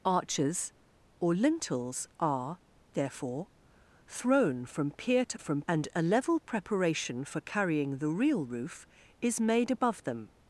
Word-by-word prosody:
Arches 175 -4 +1 0.5
or 170 -1 +3
lintels 175 - 0
are, 155 +1 -1 0.3
therefore, 140 +2 -4 0.6
thrown 245 - +3
from 145 +3 -3
pier 250 +8 +2
to 225 - -6
from, 150 -9 -3
and 155 -4 +2
a 170 - +1
level 255 - +3
preparation 180 - -1
for 155 +1 -6
carrying 155 -10 0
the 150 +2 -1
real 235 - +2
roof 120 +6 -8 0.3
is 240 -1 +1
made 230 +2 +3
above 245 -3 +1
them. 115 -6 -6
170 Hz, 130 wpm, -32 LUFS, 140-230 Hz, 0.6 s, or